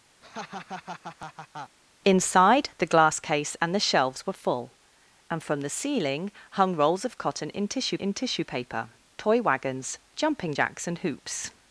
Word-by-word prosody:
Inside, 190 - +6
the 180 - +2
glass 160 -2 +6
case 150 -2 -2
and 170 +2 +1
the 205 - +2
shelves 130 -8 +2
were 195 -1 -5
full, 120 - -4 0.6
and 165 -1 -4
from 150 -2 -3
the 145 - -5
ceiling 195 - -2 0.2
hung 190 -3 +2
rolls 165 +9 +2
of 250 - -7
cotton 150 0 -4
in 200 +1 -3
tissue 205 -5 -2
in 195 +3 -3
tissue 200 -5 -2
paper, 125 -6 -7 0.3
toy 215 +2 +3
wagons, 130 - -1 0.2
jumping 285 - -2
jacks 140 - -1
and 170 -1 -5
hoops. - - -5
170 Hz, 145 wpm, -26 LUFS, 145-200 Hz, 0.6 s, Inside